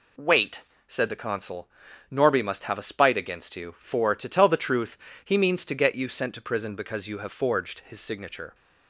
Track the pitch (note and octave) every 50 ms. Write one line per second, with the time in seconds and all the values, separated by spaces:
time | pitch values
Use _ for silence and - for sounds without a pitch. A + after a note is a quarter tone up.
0 | _ _ _ - C#3+ D#3 E3 C3 G#2 - - - - _ _ _ _ _ - -
1 | A#2 A2 G#2+ - - A2+ G2+ F#2+ - - F#2 F2+ - _ _ _ - - - -
2 | _ _ C3 C3+ C#3+ D3+ C#3 C3 G#2 G2+ F#2+ - - - G2+ G2+ - - - -
3 | C#3+ C3+ A#2+ G#2 F2+ F#2+ F2+ E2+ - - - F#2 E2+ E2+ - _ - - - B2
4 | A2+ G#2+ G#2 - - B2+ - F3 G3+ F#3+ D#3+ D3+ - - C3 A#2+ A2+ - - _
5 | - - - - _ - G3 G3+ G3 F#3 F3+ F3 - - D3 C3+ C#3+ C#3 - B2
6 | C3 B2 - - C3 B2 - A#2+ _ - A#2+ A2 A2 G#2+ G#2 F#2+ G#2 - A2+ G#2+
7 | F#2 G#2+ G#2 F#2+ G#2+ G2 - - C#3 B2+ A2+ F#2+ F2+ - - - - - A2+ G#2+
8 | - - A2+ G2 G2 E2+ - - E2 D2 _ _ _ _ _ _ _